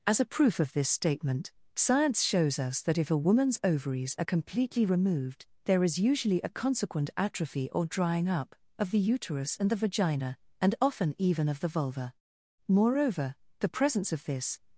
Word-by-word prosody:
As 210 +1 +4
a 260 - +3
proof 265 - +2
of 145 -4 0
this 140 -2 +1
statement, 145 -2 0 0.2
science 270 -1 +4
shows 160 -8 +2
us 130 -1 -2
that 165 0 0
if 160 -2 0
a 150 -2 +2
woman's 240 +7 +4
ovaries 135 -6 -1
are 170 - -2
completely 225 +8 0
removed 180 -9 0 0.2
there 185 -2 +3
is 180 -1 +1
usually 220 -5 +2
a - - -5
consequent 205 - -2
atrophy 150 -9 -3
or 175 - -1
"drying 170 0 -1
up" 175 -8 -3 0.2
of 210 -3 -1
the 215 - +1
Uterus 190 - -1
and 200 -1 +1
the 230 - +1
Vagina, 160 - -1 0.2
and 190 +2 +3
often 210 - +1
even 175 -5 +1
of 145 -1 -3
the 175 - -1
Vulva. 130 -6 -4 0.5
Moreover, 205 - +2 0.2
the 200 - 0
presence 215 - 0
of 155 0 -4
this 130 -6 -4
175 Hz, 175 wpm, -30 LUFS, 145-210 Hz, 0.5 s, As